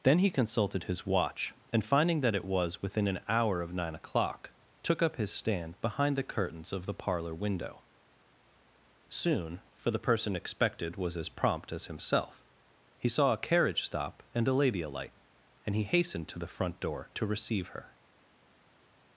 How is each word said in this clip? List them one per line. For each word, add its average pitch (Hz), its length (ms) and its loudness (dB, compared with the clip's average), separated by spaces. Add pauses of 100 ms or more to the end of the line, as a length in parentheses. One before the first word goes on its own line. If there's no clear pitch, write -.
Then 151 160 8
he 185 120 4
consulted 107 540 2
his 90 200 -2
watch, 92 480 0 (180)
and 113 140 2
finding 160 360 2
that 117 140 2
it 92 100 -2
was 92 360 0
within 101 260 0
an 95 200 0
hour 107 340 2
of 85 120 -4
nine 85 200 -2
o'clock, - 580 -4 (300)
took 170 200 0
up 165 160 0
his 104 140 -2
stand 85 480 -4
behind 143 380 0
the 135 140 -6
curtains 82 420 -4
of 92 140 -6
the 101 60 -4
parlor 85 420 -2
window. 98 480 -4 (1300)
Soon, 95 520 0 (120)
for - 180 -2
the 104 80 0
person 110 360 2
expected 87 600 -2
was 90 200 -2
as 85 140 -4
prompt - 420 0
as - 140 -6
himself, - 600 -2 (520)
he 120 120 0
saw 135 240 4
a 107 40 2
carriage 156 460 2
stop - 400 -6 (100)
and 117 140 2
a 131 60 4
lady 131 280 2
alight, 69 320 -6 (520)
and 104 100 0
he 107 80 2
hastened 104 460 0
to - 100 -8
the - 80 -4
front 90 320 -4
door 73 360 -4
to - 120 -2
receive 101 420 -2
her. - 280 -14 (1200)